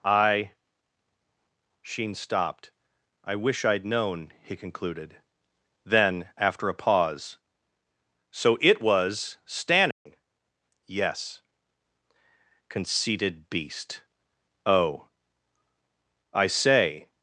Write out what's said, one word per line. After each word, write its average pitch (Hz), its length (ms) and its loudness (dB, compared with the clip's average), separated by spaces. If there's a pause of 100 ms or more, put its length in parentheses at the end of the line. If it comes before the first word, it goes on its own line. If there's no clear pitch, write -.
"I" 104 500 2 (1300)
Sheen 107 320 -6
stopped. - 560 -4 (540)
"I 101 100 -4
wish 120 300 -2
I'd 104 200 2
known," 101 560 -4
he - 140 -12
concluded. 85 640 -10 (680)
Then, 95 540 2
after 101 320 -2
a 90 120 -6
pause, 85 560 0 (960)
"So 117 300 2
it 185 200 4
was 101 640 0
Stanning!" - 680 -2 (720)
"Yes, 95 540 -4 (1300)
conceited 92 800 -4
beast. - 540 -8 (640)
Oh. 87 440 2 (1200)
I 98 140 2
say." 92 640 2 (140)